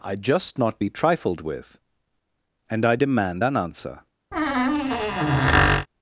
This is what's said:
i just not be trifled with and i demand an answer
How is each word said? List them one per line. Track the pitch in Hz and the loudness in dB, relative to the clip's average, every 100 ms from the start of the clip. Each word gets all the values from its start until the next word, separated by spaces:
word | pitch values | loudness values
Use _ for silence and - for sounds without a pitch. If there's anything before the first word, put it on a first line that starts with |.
i | 98 | -8
just | 101 101 170 - - | -4 0 0 0 -2
not | 117 - | -2 0
be | 101 | -4
trifled | - 156 175 107 82 | 0 0 2 -2 -4
with | 78 67 - _ _ _ _ _ _ _ _ _ _ | -6 -8 -12 _ _ _ _ _ _ _ _ _ _
and | 110 | 0
i | 117 120 | 2 2
demand | 139 123 92 87 | 2 2 0 0
an | 120 135 | 0 0
answer | 87 - - 67 _ _ _ 339 302 262 254 294 262 - 208 196 147 135 131 - 50 50 - _ | -4 -8 -12 -14 _ _ _ -4 -2 0 0 -2 -2 -4 -4 -2 0 2 4 4 4 2 -2 _